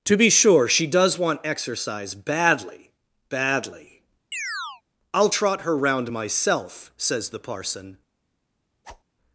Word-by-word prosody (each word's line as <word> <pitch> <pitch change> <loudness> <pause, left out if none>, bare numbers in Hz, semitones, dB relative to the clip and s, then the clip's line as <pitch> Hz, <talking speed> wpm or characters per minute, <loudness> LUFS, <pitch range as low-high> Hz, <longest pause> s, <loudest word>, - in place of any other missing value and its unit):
'"To 205 - +3
be 230 0 +7
sure, 140 - +7
she 165 +7 +4
does 180 +3 +3
want 160 -3 -2
exercise 105 -9 -6
badly 150 +9 -1 0.4
badly. 135 0 -4 1.1
I'll 205 +2 +4
trot 200 -1 0
her 165 -1 -1
round 135 -4 -1
myself," 110 -3 -3
says - - -3
the - - -11
parson. 95 0 -9
150 Hz, 110 wpm, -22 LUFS, 120-180 Hz, 1.1 s, be